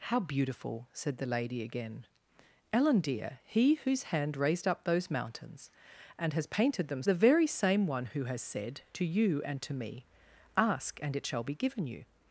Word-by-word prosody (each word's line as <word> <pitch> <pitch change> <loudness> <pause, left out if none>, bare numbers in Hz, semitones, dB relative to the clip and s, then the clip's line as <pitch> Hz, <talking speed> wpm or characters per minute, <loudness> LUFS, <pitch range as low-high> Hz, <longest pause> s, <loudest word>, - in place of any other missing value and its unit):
"How 245 - +2
beautiful!" 130 - -3
said 145 -5 -4
the 135 - -3
lady 120 0 -2
again. 115 0 -8 0.7
"Ellen, 250 -2 +5
dear, 130 -3 -4
He 255 +7 +5
whose 265 -2 -1
hand 150 -3 -1
raised 155 +7 +1
up 180 - 0
those 175 +1 +1
mountains, 115 - -6 0.5
and 165 -2 -1
has 155 -1 -1
painted 215 - +1
them 140 -3 -5
the 195 - +5
very 270 - +7
same 200 -7 +3
One 130 -5 -2
who 140 +3 -4
has 125 -1 -4
said, 115 +7 -6
to 180 - -1
you 175 -3 +2
and 140 -2 -5
to 140 0 -5
me, 120 0 -8 0.5
'Ask - - +2
and 145 -2 -3
it 140 - -4
shall 115 -3 -2
be 140 - -4
given 240 - -2
you.' 115 - -10
145 Hz, 185 wpm, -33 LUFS, 125-195 Hz, 0.7 s, very